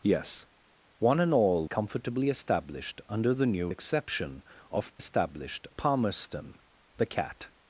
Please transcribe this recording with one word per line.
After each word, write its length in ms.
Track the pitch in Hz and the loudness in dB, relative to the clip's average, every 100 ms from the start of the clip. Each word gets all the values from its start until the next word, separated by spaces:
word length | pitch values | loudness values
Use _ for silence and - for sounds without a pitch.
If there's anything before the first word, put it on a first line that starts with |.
Yes, 460 | 104 82 - - - _ _ _ _ _ | 4 2 0 -6 -10 _ _ _ _ _
one 220 | 113 151 | 4 4
and 140 | 175 | 4
all 360 | 143 101 87 | 6 6 4
comfortably 680 | 80 - 104 135 123 123 135 | 2 -2 -2 -4 -4 0 0
established 720 | 131 - 90 73 69 - - - | -2 0 0 0 -10 -10 -12 -6
under 260 | 104 117 | 0 2
the 120 | 131 131 | 2 2
new 240 | 92 87 | 2 -2
exception 760 | - - 151 - - 73 67 - - - | -2 -2 -2 -2 -6 -6 -8 -18 -20 -4
of 280 | 87 - - | -4 -4 -10
established 720 | - - 82 73 65 - - | -2 0 0 -4 -8 -10 -10
Palmerston 880 | - 147 135 110 - - 76 73 - _ _ _ - | -2 0 2 2 0 -2 -6 -10 -18 _ _ _ -4
the 100 | 151 | -2
cat. 440 | - - - - _ | 0 -4 -8 -16 _